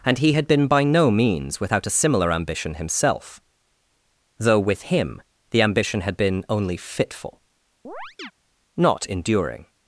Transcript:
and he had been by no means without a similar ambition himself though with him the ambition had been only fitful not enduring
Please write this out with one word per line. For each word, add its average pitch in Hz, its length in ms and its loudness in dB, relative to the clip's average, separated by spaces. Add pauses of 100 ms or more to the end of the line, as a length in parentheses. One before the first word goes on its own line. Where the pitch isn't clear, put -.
and 127 120 2
he 151 160 2
had 147 160 0
been 147 180 4
by 143 180 4
no 147 260 4
means 98 500 0
without 101 260 -2
a - 100 -4
similar 98 360 2
ambition 82 440 -4
himself - 640 -4 (960)
though 110 220 4
with 101 220 -2
him 131 400 -2 (300)
the 113 120 4
ambition 104 400 0
had 95 140 -4
been 95 320 0
only 98 280 -2
fitful - 640 -8 (1400)
not 160 280 2
enduring 87 600 -2 (220)